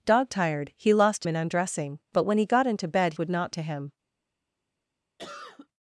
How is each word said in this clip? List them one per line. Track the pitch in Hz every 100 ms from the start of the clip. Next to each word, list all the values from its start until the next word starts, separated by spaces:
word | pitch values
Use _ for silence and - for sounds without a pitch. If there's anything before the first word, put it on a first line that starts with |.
Dog | - 226 262
tired, | 196 165 147 143 _
he | 214
lost | 214 208 208 170
in |
undressing, | 160 165 175 180 - 143 147 _
but | 180
when | 175 214
he |
got | 208 240
into | 269 208 165
bed | 185 180 160
would | 165
not | 175 175
to | -
him. | 160 143 143 _ _ _ _ _ _ _ _ _ _ _ _ _ 605 587 571 - - _